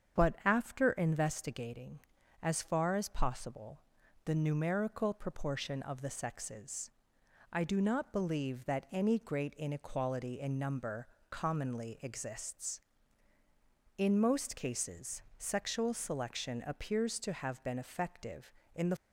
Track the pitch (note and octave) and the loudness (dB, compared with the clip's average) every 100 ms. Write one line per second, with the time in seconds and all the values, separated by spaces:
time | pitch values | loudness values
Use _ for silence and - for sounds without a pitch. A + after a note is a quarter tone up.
0 | _ - E3 - G3 A3+ - - C4 - | _ 6 6 6 4 4 2 2 2 4
1 | E3 D#3 D#3 - - B2 A#2 A#2+ C3 D3 | 2 4 2 0 -6 -6 -8 -8 -12 -14
2 | - _ _ - E3 D#3+ - D#3+ E3+ G3 | -18 _ _ -4 -2 -2 0 2 4 2
3 | G3+ - C3+ B2 B2 A#2 A2 C#3+ _ _ | 0 4 4 4 -8 -10 -14 -16 _ _
4 | _ - - D#3 D#3 D3+ D#3+ F#3+ G#3+ - | _ -8 0 2 4 2 2 2 0 0
5 | G#3+ G#3 F#3 - D3+ C#3 - C3+ C#3 C3 | -2 -2 -6 -2 -2 -2 -4 -6 -4 -6
6 | C3+ - A#2+ - - A2 G2+ - - _ | -6 -6 -8 -6 -10 -10 -10 -8 -10 _
7 | _ _ _ _ - F3 E3+ G3 G3+ B3+ | _ _ _ _ -6 -2 2 4 4 2
8 | - G3+ F3+ D#3 C3+ B2+ C3 C#3 - F#3+ | 0 -2 2 2 0 -2 -2 -2 -2 2
9 | G#3 A3+ - C#3+ C#3+ - D3 C#3+ - C#3 | 4 4 2 -2 -2 -2 -4 -4 -4 -2
10 | B2+ C3 B2 B2 C#3 C3+ C#3 C#3 G2+ A2 | 0 0 -4 -4 -2 0 0 -2 -4 -6
11 | - _ _ - D#3+ D#3+ C3 A#2+ A2+ A2 | -10 _ _ -4 0 0 -2 -4 -6 -8
12 | C3+ - A#2 A2 - - - - _ _ | -8 -6 -8 -8 -10 -8 -8 -8 _ _
13 | _ _ _ _ _ _ _ _ _ - | _ _ _ _ _ _ _ _ _ 0
14 | G3 G3+ A3+ C#4 - - C3 A#2+ - E2+ | 4 6 6 4 0 -6 -4 -4 -6 -8
15 | B2 - - - - G3+ - - A#3 A#3 | -10 -10 -12 -12 -2 -2 -2 0 0 0
16 | - C#3+ A#2+ - - A#2+ C#3+ - - G#3+ | -2 -2 -2 -4 -4 -4 -4 -6 0 0
17 | A3+ - - E3+ C3+ B2+ C3 B2 B2+ - | 2 -2 -4 -2 -4 -4 -4 -4 -6 -4
18 | F3 - A2+ D#2 - - _ - F3 F3+ | -4 -4 -10 -10 -14 -20 _ -2 0 0
19 | _ | _